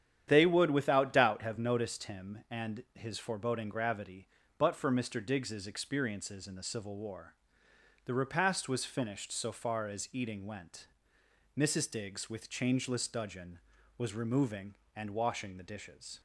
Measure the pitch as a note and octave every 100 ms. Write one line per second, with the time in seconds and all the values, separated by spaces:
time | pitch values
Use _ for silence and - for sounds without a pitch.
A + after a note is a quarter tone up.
0 | _ _ - D3 F3 F3 E3+ C#3+ C#3 C#3
1 | C3+ C3+ A#2 G#2 A2+ A2 A#2+ A#2+ A#2 -
2 | - G2 F#2+ A2 - A#2 A2+ G#2+ - -
3 | A2 G2+ - G#2+ A#2 A2+ G#2+ G#2 A#2 G#2+
4 | F#2+ F#2 - _ _ _ D#3 E3+ C#3+ B2+
5 | A#2+ B2 G2+ C#3 A2+ G#2+ G2 - - C#3
6 | B2+ G2+ - G2 F#2+ F#2 - A#2 G#2 G2+
7 | G#2+ F2+ D#2+ _ _ _ _ _ _ _
8 | - B2 C3+ D#3 F#3+ F3+ - B2+ - -
9 | A2+ G2 - - A#2 - A#2+ A2+ G#2+ G2+
10 | - B2+ A2+ G2+ G2 G#2 D#2+ - - _
11 | _ _ _ _ _ - D3 B2 - A2+
12 | G2 G2 - A2 - - B2+ B2+ B2+ A#2+
13 | - A#2+ G#2 F#2 F2+ F2 _ _ _ -
14 | A#2+ G#2 A2+ C3 C3 G#2 G2+ G2+ _ G#2+
15 | G#2+ G#2 A#2 G#2+ G#2 F#2 F2+ G2+ - C#2+
16 | - -